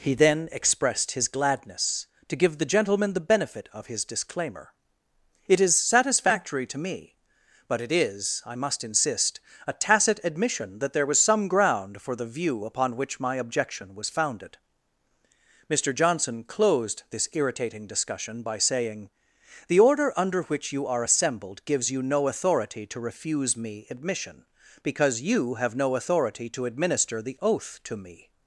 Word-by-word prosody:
He 135 -2 0
then 155 +2 +5
expressed - - +2
his 125 -4 +1
gladness 135 0 -1 0.2
"to - - -4
give 175 -4 +2
the 160 - -1
gentleman 205 0 +2
the 185 -4 -5
benefit 220 - +1
of - - -14
his - - -3
disclaimer. - - -6 0.7
It 190 0 +5
is 185 -4 +7
satisfactory 235 - +3
to 135 - -8
me, 175 +2 -9 0.5
but 120 - -2
it 120 - -9
is, 100 - 0
I 120 - -12
must 140 +2 -3
insist, 110 -2 +2 0.3
a - - -3
tacit 215 +1 +4
admission 160 - -3
that 140 0 -4
there 145 -2 +2
was 150 +1 +6
some 215 -2 +4
ground 100 - +1
for 125 +2 -6
the 120 0 -7
view 115 -3 -4
upon 125 +3 -2
which 135 +3 -5
my 130 0 -2
objection 115 -5 -4
was 105 +1 -5
founded." 150 -10 -4 1.1
Mister 150 -3 +1
Johnson 140 -6 +1
closed 120 - +1
this 110 -1 -1
irritating 120 -8 -3
discussion 110 +3 -4
by 110 -2 -6
saying: 105 -2 0 0.6
"The 180 +4 +7
order 280 +3 +5
under 185 0 0
which 150 -2 -5
you 140 0 -4
are 120 -1 -2
assembled 105 -4 +1
gives 135 -5 +1
you 130 -1 -4
no 140 +1 +1
authority 135 - -1
to 120 - -10
refuse 130 +1 -2
me 110 -2 -11
admission 170 +7 -7 0.4
because 135 -5 +1
you 155 - 0
have 120 -2 -2
no 130 -1 0
authority 125 -3 -1
to 125 +1 -6
administer 125 -3 0
the 130 +3 -9
oath 215 +1 -1
to 115 - -9
me. 90 -5 -18
135 Hz, 160 wpm, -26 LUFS, 115-175 Hz, 1.1 s, is